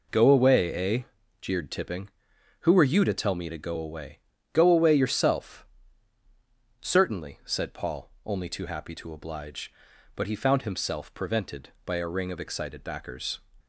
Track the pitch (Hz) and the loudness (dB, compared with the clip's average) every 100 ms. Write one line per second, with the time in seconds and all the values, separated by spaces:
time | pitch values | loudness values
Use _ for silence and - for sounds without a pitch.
0 | _ 110 123 139 131 123 87 80 92 120 | _ 4 6 8 6 4 2 -2 -2 -2
1 | 123 _ _ _ - 92 73 - 82 90 | -4 _ _ _ -2 -2 -2 -8 -6 -6
2 | 98 _ _ _ _ _ 160 190 139 175 | -8 _ _ _ _ _ 4 6 6 4
3 | 147 95 104 87 85 78 85 82 80 80 | 2 0 -2 -2 -4 -6 -6 -6 -6 -8
4 | 71 - _ _ _ - 180 170 165 147 | -12 -16 _ _ _ 4 6 6 6 6
5 | 131 - 151 80 - - - - - _ | 4 2 0 0 -6 -20 -20 -20 -20 _
6 | _ _ _ _ _ _ _ _ - 180 | _ _ _ _ _ _ _ _ 0 2
7 | 185 98 76 67 - - 82 - 85 73 | 2 -2 -8 -16 -8 -6 -6 -4 -6 -6
8 | - - - 95 90 - 85 80 - 82 | -12 -16 -6 -6 -6 -8 -8 -8 -10 -12
9 | 82 78 80 78 73 - - _ _ _ | -12 -12 -10 -10 -10 -12 -14 _ _ _
10 | _ - - 104 131 139 107 92 - 78 | _ -8 -6 -2 0 0 -2 -6 -6 -6
11 | - - 90 110 92 71 71 _ - 87 | -10 -10 -2 -2 -4 -12 -14 _ -6 -6
12 | 85 90 92 82 80 - 76 73 85 76 | -4 -4 -4 -8 -8 -8 -8 -10 -10 -10
13 | - 62 - - _ - | -12 -10 -10 -10 _ -20